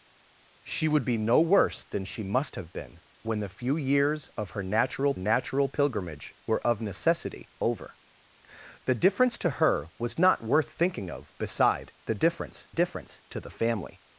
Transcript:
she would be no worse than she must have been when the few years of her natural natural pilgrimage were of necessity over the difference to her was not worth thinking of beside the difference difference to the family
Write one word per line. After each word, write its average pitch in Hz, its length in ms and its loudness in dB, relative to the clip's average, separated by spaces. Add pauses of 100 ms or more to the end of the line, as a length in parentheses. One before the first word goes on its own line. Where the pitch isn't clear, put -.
(640)
she - 220 -2
would 147 160 2
be 113 140 0
no 113 240 4
worse 160 420 2
than 95 220 -4
she - 180 -6
must 113 320 -2
have 87 160 -8
been 76 300 -8 (180)
when 110 200 -2
the 101 100 -2
few 127 260 -2
years 143 640 0
of 107 140 -4
her 101 120 -4
natural 127 540 0
natural 123 500 0
pilgrimage 92 680 -2 (100)
were 110 200 0
of 117 140 2
necessity - 720 -2 (100)
over 107 380 -2 (880)
the 131 80 2
difference 196 460 2
to 180 100 0
her 98 480 2
was 117 220 -2
not 175 240 2
worth 143 280 2
thinking 139 380 -2
of 69 300 -10
beside 101 520 0 (140)
the 117 100 -2
difference 101 560 -2
difference - 580 -4
to 117 100 -6
the 80 120 -10
family 113 500 -2 (160)